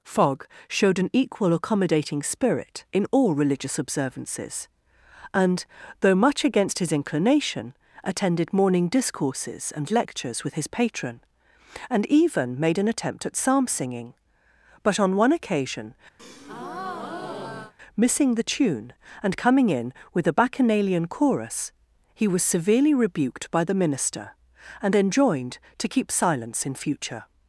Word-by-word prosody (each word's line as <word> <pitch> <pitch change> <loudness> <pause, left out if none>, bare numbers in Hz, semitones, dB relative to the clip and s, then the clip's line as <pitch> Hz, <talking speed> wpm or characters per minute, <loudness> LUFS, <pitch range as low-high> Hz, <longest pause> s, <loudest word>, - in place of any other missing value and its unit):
Fogg - - +1 0.2
showed 195 -3 +3
an 185 - 0
equal 225 -8 +2
accommodating 160 -5 0
spirit 240 - -2
in 190 +2 +1
all 255 -8 +4
religious 140 -2 -1
observances, 130 0 -5 0.7
and, 185 -2 +2 0.4
though 195 -2 +6
much 275 +10 +4
against 210 -10 +2
his 175 -3 -2
inclination, 155 - 0 0.3
attended 175 -4 -1
morning 185 -3 +3
discourses 160 - -2
and 150 +2 -7
lectures 165 - -2
with 150 0 -7
his 155 -2 -3
patron, 170 - -3 0.7
and 220 -4 +1
even 290 - +3
made 160 +3 +1
an 200 +2 +1
attempt 230 - -4
at - - -7
psalm 265 -1 +3
singing; 125 - -4 0.7
but 210 -1 +2
on 190 -1 +3
one 225 +7 +5
occasion, 135 - -3 2.0
missing 245 +3 +3
the 230 - 0
tune 130 - -1 0.3
and 195 -3 -1
coming 250 -1 +5
in 125 -6 -3 0.2
with 175 -1 0
a 165 - +3
bacchanalian 210 - +2
chorus, 285 - -1 0.4
he 220 - 0
was 185 -3 +2
severely 220 - +4
rebuked 175 - -1
by 165 0 +2
the 195 +2 -1
minister, 150 -8 -1 0.5
and 200 +1 +2
enjoined 195 - +2 0.2
to 230 - -2
keep 260 0 -2
silence 120 -8 0
in 135 - -5
future. 145 +2 -6
185 Hz, 130 wpm, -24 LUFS, 150-230 Hz, 2.0 s, though